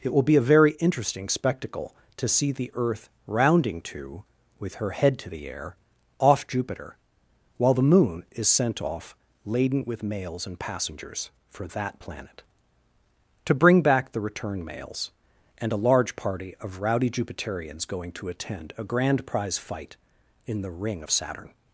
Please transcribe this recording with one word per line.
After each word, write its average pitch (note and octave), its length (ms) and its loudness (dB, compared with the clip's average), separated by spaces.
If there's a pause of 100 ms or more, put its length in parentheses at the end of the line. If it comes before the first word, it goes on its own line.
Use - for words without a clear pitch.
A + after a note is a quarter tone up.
It B2+ 120 -4
will C#3+ 100 4
be D3+ 120 4
a C#3 60 8
very D3+ 380 8
interesting A2+ 480 -2
spectacle - 640 -4 (220)
to B2 120 -4
see C#3+ 240 0
the B2 220 -6
Earth A#2 360 -4 (180)
"rounding A#2 540 4
to," C#2+ 420 -12 (340)
with G2 180 -8
her G2+ 160 -4
head C3+ 280 2
to - 100 -14
the D2 160 -10
air, C#2 300 -10 (440)
off C3+ 280 6
Jupiter, - 480 -6 (640)
while B2 160 4
the C3 160 4
Moon A2+ 420 6
is A2+ 160 -2
sent A#2 340 0
off D#2+ 320 -8 (300)
laden C3 420 0
with A#2 160 -6
mails F#2+ 440 -6
and F2+ 140 -10
passengers D#2+ 720 -8 (180)
for F2+ 180 -10
that G2+ 320 -8
planet, - 460 -14 (1000)
to D3+ 100 2
bring F3 260 8
back C3+ 320 2
the A2+ 80 -2
return G2+ 420 -6
mails - 480 -12 (460)
and A2+ 160 -2
a G#2 120 -2
large B2+ 300 4
party F#2+ 460 -6
of F#2 200 -10
rowdy A#2 280 2
Jupiterians F2 800 -6
going F2 260 -8
to F#2+ 160 -8
attend F2 480 -10
a A2+ 60 -8
grand B2+ 420 0
prize G2+ 320 -4
fight - 400 -12 (480)
in G#2+ 160 -6
the F#2+ 100 -6
ring F2+ 320 -6
of D2+ 80 -14
Saturn. - 460 -6 (200)